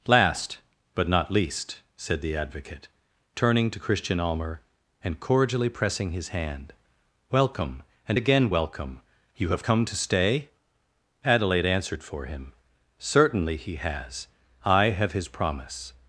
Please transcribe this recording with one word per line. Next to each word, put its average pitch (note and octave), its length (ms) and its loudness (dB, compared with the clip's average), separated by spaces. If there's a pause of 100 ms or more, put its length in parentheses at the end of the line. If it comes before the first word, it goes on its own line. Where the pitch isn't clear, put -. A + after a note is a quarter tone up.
"Last, A#2 500 4 (380)
but F2 120 0
not F2 240 2
least," - 500 -2 (140)
said D#2+ 260 -4
the D#2 140 -4
Advocate, D2 520 -10 (480)
turning A#2 360 2
to - 80 -12
Christian F#2+ 400 -2
Almer, E2 420 -2 (420)
and F2 160 -4
cordially B2+ 500 0
pressing G2+ 420 -4
his E2+ 180 -8
hand. D2 440 -8 (560)
"Welcome, F2+ 540 -2 (240)
and G#2+ 100 2
again B2+ 340 4
welcome! D#2 540 -2 (340)
You F#2 140 -2
have F2+ 140 0
come A2+ 240 2
to G#2+ 100 -8
stay?" G#2 540 0 (760)
Adelaide G2 420 4
answered F#2 380 -2
for C#2+ 220 -10
him: C2+ 280 -10 (460)
"Certainly F#2+ 580 2
he E2 200 -10
has: C#2+ 500 -8 (380)
I G2+ 260 6
have G2 220 0
his F2+ 140 -2
promise." - 680 -6 (160)